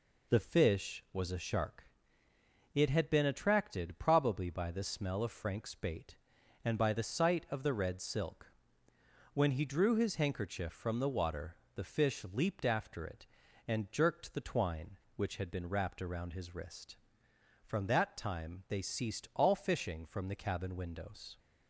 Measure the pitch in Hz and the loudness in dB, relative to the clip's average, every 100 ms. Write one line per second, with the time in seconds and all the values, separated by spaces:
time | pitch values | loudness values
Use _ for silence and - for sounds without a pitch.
0 | _ _ _ 117 - 170 131 98 - - | _ _ _ 4 6 6 6 6 -2 -10
1 | _ 95 90 90 - 95 73 - - _ | _ -4 -2 -2 0 0 0 -6 -20 _
2 | _ _ _ _ _ _ _ 143 143 151 | _ _ _ _ _ _ _ 0 4 4
3 | 147 151 143 131 202 208 - 95 85 - | 4 4 4 2 2 2 0 -6 -6 -2
4 | - 160 135 98 90 85 85 87 98 - | 6 6 6 0 -2 -2 -4 -4 -6 -4
5 | 95 95 113 - 104 98 - - 92 80 | -2 -2 -2 -4 -4 -4 -8 -6 -4 -6
6 | - - _ _ _ _ 120 110 110 107 | -12 -20 _ _ _ _ -2 2 2 2
7 | 110 - 170 175 - 135 143 113 92 92 | -2 2 2 2 -2 -2 0 2 0 -2
8 | - 113 85 - - _ _ _ _ _ | -4 -4 -4 -8 -20 _ _ _ _ _
9 | _ - - - 143 131 143 139 208 220 | _ -20 -8 0 2 2 -2 2 4 4
10 | 226 - 147 - 101 - 85 - 117 113 | 2 2 0 0 -4 -4 -6 -2 -2 0
11 | 139 120 82 73 80 - _ - 95 - | 0 2 0 0 -8 -12 _ -10 -6 2
12 | 143 - 90 101 190 - 123 110 - - | 2 0 -6 -2 -2 0 0 0 -4 -8
13 | 82 - - _ - - - 113 101 - | -8 -10 -20 _ -20 -14 -2 -2 -2 2
14 | 165 - - - - 127 92 80 85 95 | 2 2 -10 -10 -2 0 0 -2 -8 -16
15 | _ - 101 - 92 92 87 101 92 - | _ -4 -4 -2 -4 -4 -2 0 -2 -4
16 | 90 87 87 85 87 87 82 - - - | -6 -4 -4 -6 -8 -10 -10 -14 -18 -20
17 | _ _ _ _ _ _ - 107 95 135 | _ _ _ _ _ _ -4 -2 2 2
18 | 202 - 107 85 82 90 - 101 - - | 2 -4 -4 -4 -6 -10 -6 -6 -4 -4
19 | 117 - - - 156 196 - 170 - 80 | -6 -6 -8 0 2 2 0 -2 -2 -8
20 | 82 104 92 101 - 87 92 90 87 82 | -8 -6 -6 -4 -2 -2 -4 -4 -6 -6
21 | 82 - - - _ _ | -10 -14 -16 -18 _ _